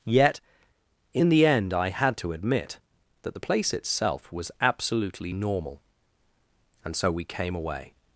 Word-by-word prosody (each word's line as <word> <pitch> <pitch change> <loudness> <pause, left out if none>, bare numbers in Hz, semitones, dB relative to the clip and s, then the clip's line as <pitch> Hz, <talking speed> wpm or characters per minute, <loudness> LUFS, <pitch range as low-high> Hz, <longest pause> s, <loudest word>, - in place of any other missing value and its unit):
"Yet, 135 +5 +5 0.7
in 170 - +4
the 160 -1 +8
end 115 -12 +3
I 90 +1 +1
had 130 +3 +1
to 85 - -5
admit 80 - -2 0.4
that - - -8
the - - -12
place - - 0
itself - - -2
was 85 0 -7
absolutely 100 -6 0
normal 90 -8 -4 1.0
and 80 +1 -7
so 95 +3 +2
we 85 0 -4
came 90 0 -5
away. 80 -2 -7
95 Hz, 145 wpm, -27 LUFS, 85-115 Hz, 1.0 s, the